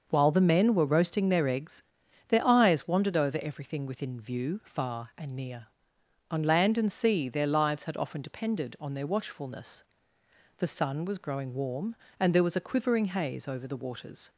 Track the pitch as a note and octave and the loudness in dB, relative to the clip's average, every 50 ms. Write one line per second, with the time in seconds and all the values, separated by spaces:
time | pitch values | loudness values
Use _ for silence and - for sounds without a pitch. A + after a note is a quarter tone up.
0 | _ _ - D3 C#3+ D3+ D3+ F#3 F#3 E3+ D#3+ F3 G3+ A#3 A3 F#3 D#3 C3+ D3 E3 | _ _ 4 6 6 6 6 6 6 6 6 6 4 4 4 4 4 4 4 4
1 | F3 - - G#3 F#3+ F#3+ F#3 F3 D3+ C3+ B2+ C3+ D#3 - - - _ _ _ _ | 4 2 0 0 0 2 2 2 2 2 0 -2 -4 -8 -14 -16 _ _ _ _
2 | _ _ _ _ _ _ - E4+ - C4 A#3+ B3 A#3 G3 E3 C#3+ - - E3+ F#3+ | _ _ _ _ _ _ 2 2 4 6 6 8 8 6 6 4 0 0 0 2
3 | G3+ G3+ F3 E3 C#3+ C#3 C3 C#3+ - D#3 C#3 - C#3 - - D3 C#3 C3 B2+ - | 2 2 2 2 2 2 0 -2 -4 -6 -8 -10 -10 -8 -6 -6 -6 -6 -6 -6
4 | C#3+ C3 B2+ A#2+ G#2+ A2+ B2 B2 B2 C#3+ F3+ G#3+ _ - - - C3 B2+ A#2+ A#2 | -6 -6 -6 -8 -8 -6 -4 -2 -2 -4 -4 -6 _ -8 -4 -4 -4 -2 -4 -6
5 | A#2 A#2 _ - D#3+ C#3 B2+ C3 C3 B2+ B2 A#2+ A2 _ _ _ _ _ _ _ | -8 -10 _ -12 -10 -8 -8 -8 -8 -8 -10 -12 -14 _ _ _ _ _ _ _
6 | _ _ _ _ _ _ E3 D#3+ D#3 D#3 D#3+ E3+ F#3 G#3 A3 A3+ A3 G#3 - - | _ _ _ _ _ _ -4 0 2 4 4 4 4 2 2 2 0 0 -2 0
7 | - A3+ G#3+ F3 C#3 B2+ A#2 D3 D3 D3 D3 D3+ D3+ D3 D3+ D3 - - D#3 - | 2 2 2 2 -2 -2 -2 -2 0 2 2 2 2 0 -2 -4 -6 -8 -4 -4
8 | C#3+ - - D3+ C3+ - - - A3+ A3+ A3+ F#3 C#3 A#2 - _ D#3 C#3+ C#3 C#3 | -6 -4 -6 -10 -10 -10 -10 -6 -4 -4 -2 -2 -4 -8 -8 _ -8 -6 -4 -4
9 | C#3 D3 F#3+ G#3+ G#3 - - - C#3+ C3 A#2+ - - - - - _ _ _ _ | -4 -2 -2 -4 -4 -6 -12 -10 -10 -10 -10 -10 -6 -6 -6 -6 _ _ _ _
10 | _ _ _ _ _ _ _ _ _ _ _ _ F3+ E3 - - D#3+ C3+ C#3 D3+ | _ _ _ _ _ _ _ _ _ _ _ _ -4 -4 0 -2 -2 -2 -2 -4
11 | E3+ F#3+ G3+ F3+ - D3+ C#3 C#3 C3+ C3 B2 C3+ C#3 C3 B2 C#3 F#3 A3+ A#3 _ | -4 -4 -6 -6 -6 -6 -6 -4 -6 -6 -4 -4 -4 -4 -4 -6 -6 -8 -8 _
12 | - - _ _ - F3+ E3 F3+ F3 F3 - A3 - - - C4 - B3+ A#3 A3+ | -20 -20 _ _ 2 4 4 4 4 4 0 -2 -4 -2 -4 -2 0 0 0 0
13 | G#3+ F#3 F3+ G3 E3 C3 C3+ B2 - C#3+ C3 B2+ B2+ B2+ C#3 B2 B2+ B2+ A#2+ - | 0 -2 -2 -2 -4 -4 -4 -6 -6 -6 -6 -8 -6 -8 -8 -6 -6 -8 -8 -10
14 | - - - - - - _ | -12 -12 -10 -10 -10 -10 _